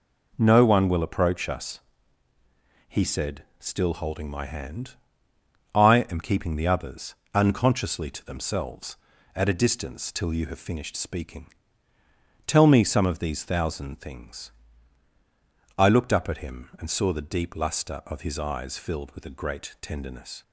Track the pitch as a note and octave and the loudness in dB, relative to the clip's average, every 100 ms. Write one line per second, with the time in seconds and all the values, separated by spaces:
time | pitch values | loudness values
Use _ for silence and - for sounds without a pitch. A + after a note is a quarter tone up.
0 | _ _ _ - A2 A2+ A#2+ G2+ F#2+ F2 | _ _ _ 2 6 8 8 6 6 2
1 | D#2+ - F2+ F2 - B1+ - - _ _ | 0 2 2 2 -6 -8 -10 -16 _ _
2 | _ _ _ _ _ _ _ _ _ - | _ _ _ _ _ _ _ _ _ -2
3 | F2+ - D2 D2 _ _ - - F2+ E2 | -2 -2 -6 -8 _ _ -10 -2 -2 -2
4 | D#2 D#2 D2+ C#2+ C#2 D2+ C#2 F2 C3 - | -6 -6 -8 -8 -8 -8 -8 -10 -12 -16
5 | _ _ _ _ _ _ _ G#2 G#2+ A#2+ | _ _ _ _ _ _ _ 6 6 6
6 | - E2+ - F#2+ E2+ D#2 E2 F2+ C#2 - | 2 -8 -2 -2 -2 -2 0 0 -2 -14
7 | - - _ G2+ G2+ G2+ B2+ B2+ - - | -16 -18 _ 2 2 4 2 2 -4 -6
8 | D2+ - - - - G2 C2 - - - | -8 -8 -14 -12 -6 -4 -6 -10 -16 -18
9 | _ _ _ - G2 F2+ A#2 - C#2+ B1+ | _ _ _ -2 -2 2 0 0 -8 -10
10 | - - E2+ E2 D#2+ D#2+ - D#2+ D2 - | -12 -6 -4 -2 -4 -8 -8 -8 -8 -12
11 | - F2+ E2 D#2+ C#2+ _ _ _ _ _ | -8 -8 -8 -14 -20 _ _ _ _ _
12 | _ _ _ _ - D#3 D#3 C3 G2+ A2 | _ _ _ _ 2 6 8 8 6 2
13 | F#2 D#2 E2 D2+ - F2 D#2+ - C#2 C#2 | 2 -2 -6 -6 -4 -2 -2 -4 -12 -12
14 | D#2 B1+ A#1 - - _ _ _ _ _ | -14 -16 -18 -18 -20 _ _ _ _ _
15 | _ _ _ _ _ _ _ - G2 A#2 | _ _ _ _ _ _ _ 2 6 6
16 | - G2 - D#2 C#2+ B1+ - - E2+ - | 4 0 0 -8 -10 -12 -18 -12 -8 -2
17 | G2 D2+ D2+ F2 F2 - D#2 - - D2 | 0 -2 -4 -4 -4 -4 -4 -4 -8 -10
18 | - C#2+ E2 D2+ D2+ C2+ C2 - - D#2 | -10 -8 -6 -6 -6 -6 -8 -10 -6 -6
19 | C#2+ - - C2+ D2+ C#2+ - - - D2+ | -8 -14 -16 -8 -8 -8 -12 -16 -10 -8
20 | C2+ B1+ - - _ | -8 -12 -16 -18 _